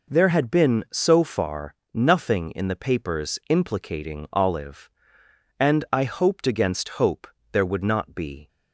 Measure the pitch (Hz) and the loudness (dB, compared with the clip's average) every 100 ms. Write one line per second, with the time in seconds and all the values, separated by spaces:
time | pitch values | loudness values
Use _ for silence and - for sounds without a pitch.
0 | _ 143 185 165 117 175 147 113 - - | _ 2 4 2 2 2 4 2 -2 -4
1 | - 165 160 - 80 76 73 _ _ 107 | 4 4 4 -4 -4 -6 -10 _ _ -2
2 | 131 180 - 101 82 - 95 92 135 123 | 2 2 2 -2 -2 -4 -4 -4 -2 -2
3 | 90 80 76 - _ 170 180 101 - 78 | -2 -6 -6 -10 _ 0 0 -6 -6 -8
4 | 76 76 76 - 95 82 71 71 - _ | -6 -10 -4 0 0 0 -8 -16 -20 _
5 | _ _ _ _ _ _ 139 151 - 131 | _ _ _ _ _ _ 2 2 0 -2
6 | 135 - 185 196 131 107 95 92 - - | -2 0 0 0 -4 0 0 0 -8 0
7 | 113 76 - _ _ 104 92 95 101 110 | 0 0 -14 _ _ -2 0 0 0 -2
8 | - 92 76 69 76 _ _ | -4 -10 -10 -10 -18 _ _